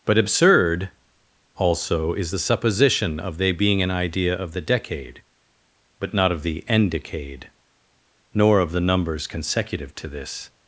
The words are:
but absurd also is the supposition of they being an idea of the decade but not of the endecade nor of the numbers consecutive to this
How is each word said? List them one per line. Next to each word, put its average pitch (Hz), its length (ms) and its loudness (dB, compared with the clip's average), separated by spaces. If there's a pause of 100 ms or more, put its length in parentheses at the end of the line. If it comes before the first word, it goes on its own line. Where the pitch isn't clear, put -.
but 104 120 2
absurd 98 720 2 (640)
also 85 580 0
is 85 180 -4
the 92 100 -4
supposition 107 800 0
of 90 180 -6
they 95 140 2
being 98 320 2
an 92 80 0
idea 90 440 0
of 90 180 -8
the 87 80 -4
decade 78 640 -4 (760)
but 98 140 -6
not 95 180 2
of 80 120 -4
the 80 260 -4
endecade 80 760 -2 (880)
nor 104 280 6
of 82 100 0
the 87 100 0
numbers 90 460 0
consecutive 82 720 -6
to - 100 -10
this 69 440 -10 (160)